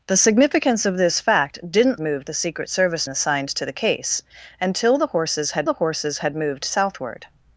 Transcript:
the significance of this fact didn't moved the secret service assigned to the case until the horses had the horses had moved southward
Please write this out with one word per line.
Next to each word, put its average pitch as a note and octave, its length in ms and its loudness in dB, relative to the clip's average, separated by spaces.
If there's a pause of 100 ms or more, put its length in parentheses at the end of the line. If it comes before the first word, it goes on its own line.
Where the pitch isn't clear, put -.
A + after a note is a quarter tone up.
the F#3+ 100 2
significance A#3+ 680 4
of F#3 100 0
this F3 220 2
fact E3 400 2 (100)
didn't A3+ 320 2
moved D3 300 -4
the - 80 -10
secret D#3 380 -6
service E3+ 380 0
assigned C#3 480 -2
to C#3 100 -4
the C3+ 60 -8
case - 500 -2 (380)
until G#3 360 2
the D4 120 0
horses D#3 420 -2
had D3+ 180 -2
the C#4 120 0
horses D#3 420 -2
had D3 180 -2
moved D3 300 -4
southward F3 640 -4 (300)